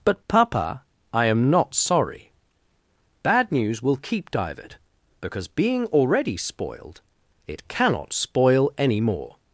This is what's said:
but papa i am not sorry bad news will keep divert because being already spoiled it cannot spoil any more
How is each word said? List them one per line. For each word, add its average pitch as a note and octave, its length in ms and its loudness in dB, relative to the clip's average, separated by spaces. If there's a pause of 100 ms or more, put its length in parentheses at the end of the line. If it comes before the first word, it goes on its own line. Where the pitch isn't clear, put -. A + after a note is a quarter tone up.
but - 240 -2
papa G#3 540 0 (320)
i A#2 140 2
am A2+ 220 4
not E3+ 260 2
sorry - 560 -2 (880)
bad A3+ 320 2
news A2+ 300 0
will C3+ 160 0
keep - 340 -6
divert E2 460 -6 (420)
because F#2 280 -8
being A#3+ 400 0
already C#3+ 500 2
spoiled - 640 -10 (440)
it - 220 -12
cannot C3+ 460 -2
spoil C3 640 2
any B2 220 0
more E2+ 360 -4 (180)